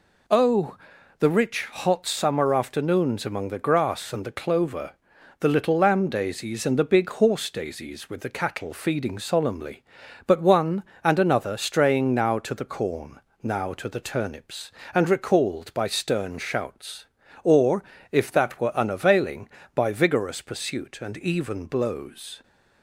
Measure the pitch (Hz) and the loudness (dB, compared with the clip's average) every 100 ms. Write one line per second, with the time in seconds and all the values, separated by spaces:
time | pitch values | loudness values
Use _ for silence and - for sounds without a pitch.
0 | _ _ _ 214 247 226 151 - - - | _ _ _ 4 4 2 -2 -12 -20 -20
1 | _ _ 151 180 - - - - 180 180 | _ _ 2 2 0 -4 -8 -4 0 0
2 | - - 156 143 139 135 123 151 151 180 | -2 -2 0 2 2 2 0 -4 0 2
3 | 156 110 - 101 98 98 - 165 147 95 | 2 -2 -4 -6 -6 -4 2 2 2 -4
4 | - 113 98 - - 170 165 90 69 _ | -8 -10 -8 -8 -2 0 0 -6 -10 _
5 | _ _ - _ 151 147 - 160 196 190 | _ _ -20 _ 2 2 2 4 4 4
6 | 185 113 95 87 110 113 147 131 147 185 | 0 -2 -4 -4 -8 -4 0 0 4 2
7 | 185 - 220 196 - - 78 - 76 73 | 2 2 2 2 -6 -8 -8 -10 -12 -14
8 | - 95 120 - 170 - 87 - - 156 | -12 -10 -10 -4 -6 -6 -12 -4 -2 -2
9 | 127 98 - 170 147 87 73 - _ - | -4 -6 0 0 0 -4 -10 -14 _ -20
10 | - - - 170 165 185 160 190 - - | -20 -14 0 4 6 6 4 -4 -6 -2
11 | 165 160 185 123 101 107 - 165 143 135 | 2 4 4 4 2 -6 -2 4 4 4
12 | 131 120 113 113 - 117 - - 104 82 | 2 2 2 0 -4 -8 -8 -4 -4 -4
13 | 73 71 _ _ 110 101 92 95 107 120 | -12 -18 _ _ -6 -4 -4 -6 -8 -8
14 | - 127 101 76 - - - - - 180 | -6 -4 -4 -8 -16 -16 -16 -18 -4 0
15 | 170 190 - 180 113 82 87 - 107 - | 2 0 4 4 4 -2 -8 -4 -2 -2
16 | - 113 95 87 - 120 73 _ - - | -2 -2 -2 -8 -6 -6 -6 _ -18 -18
17 | - _ _ - 175 156 127 190 - - | -20 _ _ -4 6 6 6 0 -4 -20
18 | - 147 - 151 123 - 120 - 110 95 | -2 0 2 0 0 -2 -2 0 -2 0
19 | 180 196 101 71 104 - - - 113 104 | 2 2 0 -8 -16 -20 -6 -2 -2 2
20 | 170 135 95 - - - - 123 - - | 2 2 0 -8 -12 -10 -6 -8 -10 -12
21 | 107 104 185 175 117 98 82 127 120 78 | -12 -6 -4 -2 -4 -8 -4 -2 -2 -4
22 | 71 - - - _ _ _ _ | -10 -16 -18 -18 _ _ _ _